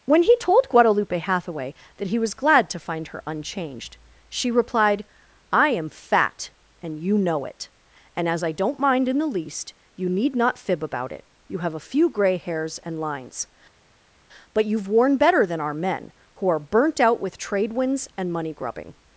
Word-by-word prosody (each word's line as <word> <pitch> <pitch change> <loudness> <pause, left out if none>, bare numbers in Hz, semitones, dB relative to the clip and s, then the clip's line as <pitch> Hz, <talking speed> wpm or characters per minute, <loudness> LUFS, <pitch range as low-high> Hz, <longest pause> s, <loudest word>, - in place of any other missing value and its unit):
When 310 +5 +6
he 475 +6 +7
told 475 +2 +4
Guadalupe 210 -7 +4
Hathaway 170 -7 -3 0.2
that 200 - -5
he 220 +5 -1
was 225 -3 -1
glad 275 - +5
to 175 - -5
find 160 -1 -7
her - - -11
unchanged, 155 - -8 0.3
she 250 - -2
replied: 215 -3 +2 0.5
"I 300 - +6
am 160 - -3
fat, - - 0 0.3
and 160 -3 -8
you 195 +7 +1
know 165 -8 0
it. - - -11 0.5
And 170 -1 -1
as 165 +1 -1
I 165 - 0
don't 195 - -2
mind 260 -2 +3
in 260 +2 +1
the 315 - 0
least, 165 - -6 0.2
you 185 -1 -4
need 230 +10 0
not 245 +1 +2
fib 180 -6 -3
about 130 -5 -6
it. - - -13 0.2
You 190 - -7
have 170 -2 -4
a 155 - -12
few 320 +5 +3
grey 195 - +2
hairs 160 -2 -6
and 165 -2 -9
lines; 145 -5 -6 1.1
but 215 0 +2
you've 215 -2 -2
worn 245 +6 +4
better 325 +2 +6
than 170 -3 -5
our 150 0 -3
men, 175 +4 -4 0.2
who 195 - -4
are 165 -4 +2
burnt 235 - +2
out 230 -1 +5
with 190 -2 -7
trade 210 +3 -2
winds 265 +2 -1
and 185 -2 -4
money 165 -2 -4
grubbing." - - -10
195 Hz, 190 wpm, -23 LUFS, 165-245 Hz, 1.1 s, he